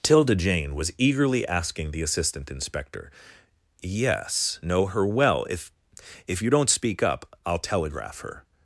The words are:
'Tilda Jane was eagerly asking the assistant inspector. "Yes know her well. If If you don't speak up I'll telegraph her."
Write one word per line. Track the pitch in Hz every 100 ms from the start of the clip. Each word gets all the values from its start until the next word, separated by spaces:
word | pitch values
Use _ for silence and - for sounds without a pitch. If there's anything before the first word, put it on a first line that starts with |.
'Tilda | - 156 139
Jane | 98 90 87 71
was | 73 80 -
eagerly | 131 135 139 127 -
asking | 87 85 - 78
the | 80
assistant | 80 - 78 71 69
inspector. | 67 - 73 73 - - - - - _ _ _ _
"Yes | 90 101 127 58 - - - -
know | 82 90 95
her | 104
well. | 98 113 139 71 50
If | 87 - _ _ - - -
If | - 127
you | 113
don't | 147 135
speak | - 120 98
up | 101 64 - -
I'll | 87 87
telegraph | - 98 78 65 52 -
her." | - - _ _